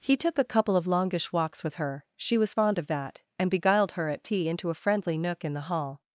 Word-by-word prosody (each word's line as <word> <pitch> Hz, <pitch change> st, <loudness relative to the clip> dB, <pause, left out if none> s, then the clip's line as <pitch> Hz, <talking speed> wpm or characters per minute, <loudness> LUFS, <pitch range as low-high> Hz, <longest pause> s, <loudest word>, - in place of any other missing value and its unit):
He 275 Hz, 0 st, +4 dB
took 335 Hz, 0 st, 0 dB
a -, -, +6 dB
couple 220 Hz, -5 st, +2 dB
of 180 Hz, -1 st, +2 dB
longish 180 Hz, -1 st, +1 dB
walks 165 Hz, -2 st, -1 dB
with 155 Hz, -3 st, -4 dB
her 140 Hz, -2 st, -5 dB
(she 235 Hz, -, +1 dB
was 215 Hz, -2 st, +2 dB
fond 210 Hz, -3 st, +2 dB
of 155 Hz, -, -4 dB
that), 140 Hz, -4 st, -5 dB
and 185 Hz, 0 st, +1 dB
beguiled 190 Hz, +1 st, +4 dB
her 165 Hz, -4 st, -3 dB
at 145 Hz, -, -4 dB
tea 195 Hz, -6 st, +1 dB
into 170 Hz, +1 st, -2 dB
a -, -, -3 dB
friendly 195 Hz, -3 st, 0 dB
nook 175 Hz, +2 st, -3 dB
in 150 Hz, -3 st, -4 dB
the 145 Hz, +1 st, -7 dB
hall. 145 Hz, -5 st, -4 dB
175 Hz, 255 wpm, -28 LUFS, 160-205 Hz, -, a